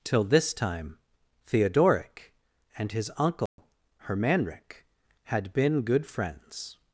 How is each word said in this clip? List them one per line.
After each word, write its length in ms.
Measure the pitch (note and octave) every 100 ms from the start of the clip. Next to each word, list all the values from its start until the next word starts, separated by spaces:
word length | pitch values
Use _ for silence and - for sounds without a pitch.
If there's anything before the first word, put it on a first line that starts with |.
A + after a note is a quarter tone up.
Till 200 | - B2
this 300 | G2+ D#3 -
time 440 | - G#2 E2+ D2+ - _ _ _ _
Theodoric 880 | _ A2+ G2+ C#3 F3+ G2 - - - _ _ _ _ -
and 140 | G#2+
his 200 | G#2+ A2 -
uncle, 500 | D3+ - A2+ _ _ _ _ _ -
Hermanric, 760 | G2+ A#2 F3+ F#2 - _ - _ _ _ _
had 280 | - A2 F#2+
been 300 | C3 C#3 A#2+
good 240 | A2+ C3 D3+
friends. 720 | - F2+ C#2+ _ - - - _